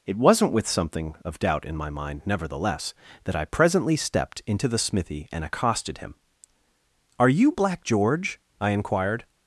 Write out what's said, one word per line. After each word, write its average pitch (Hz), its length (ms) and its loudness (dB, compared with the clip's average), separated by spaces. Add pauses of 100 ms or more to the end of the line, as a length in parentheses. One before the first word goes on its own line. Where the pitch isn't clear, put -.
It 98 120 -4
wasn't 185 340 6
with 107 160 2
something 80 560 -2
of 80 160 -8
doubt 80 260 0
in 78 100 -6
my 76 140 -6
mind, 71 360 -8
nevertheless, 80 680 -4 (300)
that 90 120 -4
I 78 100 -2
presently 160 500 2
stepped - 500 -4
into 107 220 -2
the 117 120 0
smithy 78 520 -4
and 80 120 -6
accosted - 560 -4
him. - 160 -14 (1040)
"Are 123 100 8
you 214 220 4
Black 196 360 -2
George?" 120 560 0 (200)
I 104 100 0
inquired. 101 560 -2 (200)